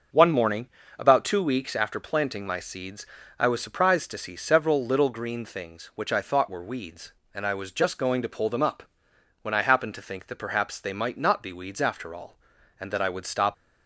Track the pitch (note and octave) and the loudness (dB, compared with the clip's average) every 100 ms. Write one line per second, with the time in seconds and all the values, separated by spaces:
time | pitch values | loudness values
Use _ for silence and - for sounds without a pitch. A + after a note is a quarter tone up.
0 | _ D3+ E3+ C#3 A2 G#2 B2 _ - - | _ 6 6 6 2 0 -6 _ -20 2
1 | C3+ B2+ - G3+ E3 C3 C3 A2 G#2+ G#2+ | 6 6 6 0 2 0 -2 -2 -2 -2
2 | - D#3 C#3+ G#2 G2 F2+ - F#2+ F#2 G#2 | -2 -2 -2 -4 -6 -6 -6 -10 -10 -12
3 | - - - - B2 A#2 - - F#3 F3+ | -16 -20 -20 0 2 2 -4 2 4 4
4 | - - - F2+ - D#3+ D#3 D3 A#2 C3+ | 0 -8 -8 -8 2 2 4 0 2 2
5 | C#3+ A2+ A#2 A#2+ A2+ F#2+ E2+ E2+ - - | 2 0 -8 -8 -8 -10 -12 -16 -16 -8
6 | G#3+ G#2+ - C#3 C3+ F#2 F2+ B2+ F2 - | -2 -2 0 0 0 -6 -8 -8 -10 -14
7 | - _ _ G2+ G2+ G2 F#2+ - F3 - | -20 _ _ -6 -4 -4 -6 -2 -2 0
8 | C3 B2+ A2+ - A2 A#2+ D3 - - _ | 0 0 -2 -2 -2 0 -2 -2 -20 _
9 | _ _ _ _ A2 G#2+ G#2+ C3 A2+ G2+ | _ _ _ _ -2 0 4 4 2 -10
10 | - F#2+ - - G2+ G#2+ G#2 - G2+ G2 | -10 -12 -10 -10 -2 0 -2 -4 -8 -4
11 | A#2 - D#3+ - F#2+ F2+ F#2 G2 C3+ - | -4 -2 0 0 -4 -10 -10 -2 -2 -2
12 | E2 E2+ E2+ _ _ _ _ _ F#2+ G2+ | -12 -12 -14 _ _ _ _ _ -6 -2
13 | F#2+ F#2 F2+ - G2+ - _ _ | -2 -2 -6 0 0 -2 _ _